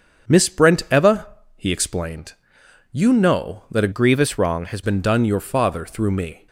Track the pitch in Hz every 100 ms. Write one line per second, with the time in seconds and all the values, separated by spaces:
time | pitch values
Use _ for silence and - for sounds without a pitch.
0 | _ _ - 165 - - 160 175 - 139
1 | 185 214 - - _ _ 95 87 - 90
2 | 82 80 76 _ _ _ _ _ _ 127
3 | 220 247 185 104 - - _ 113 104 101
4 | 123 131 143 - 87 85 87 101 107 98
5 | 104 117 113 101 - 135 110 85 80 -
6 | 107 95 85 - _